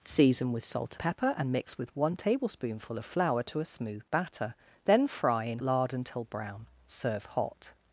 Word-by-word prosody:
Season 130 -4 +6
with 115 -1 -3
salt - - +2
pepper 255 +11 0
and 130 - -1
mix 125 - -2
with 125 -1 -8
one 155 +4 +2
tablespoonful 185 - -2
of - - -7
flour 170 -9 +2
to 155 - -3
a 155 - -2
smooth 110 -8 -5
batter; 155 -9 -1 0.3
then 225 +8 +7
fry 115 - +1
in 115 0 -4
lard 130 -1 +2
until 125 -1 -4
brown. 110 0 -8 0.2
Serve - - 0
hot. - - -4
125 Hz, 175 wpm, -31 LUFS, 115-170 Hz, 0.3 s, then